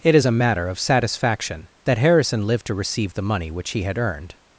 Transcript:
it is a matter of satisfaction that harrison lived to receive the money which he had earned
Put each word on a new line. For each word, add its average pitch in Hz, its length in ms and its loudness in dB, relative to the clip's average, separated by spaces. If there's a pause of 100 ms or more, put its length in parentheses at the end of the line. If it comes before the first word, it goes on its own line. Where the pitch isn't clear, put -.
it 160 120 4
is 139 100 6
a 123 80 4
matter 110 380 2
of 92 100 -8
satisfaction 117 880 -2 (160)
that 127 140 0
harrison 127 480 2
lived 113 220 -2
to 107 60 -2
receive 98 420 -4
the 101 60 -4
money 95 280 -2
which 87 220 -8
he 107 100 -2
had 98 160 -4
earned 82 360 -6 (240)